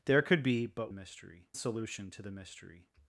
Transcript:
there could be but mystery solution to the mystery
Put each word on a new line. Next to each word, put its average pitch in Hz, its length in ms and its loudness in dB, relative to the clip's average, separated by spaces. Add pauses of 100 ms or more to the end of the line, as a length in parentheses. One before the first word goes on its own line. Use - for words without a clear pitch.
there 143 180 8
could 170 180 4
be 123 240 4
but 110 280 -6
mystery 92 600 -14
solution 110 580 -4
to - 120 -14
the 101 80 -8
mystery 95 560 -14 (220)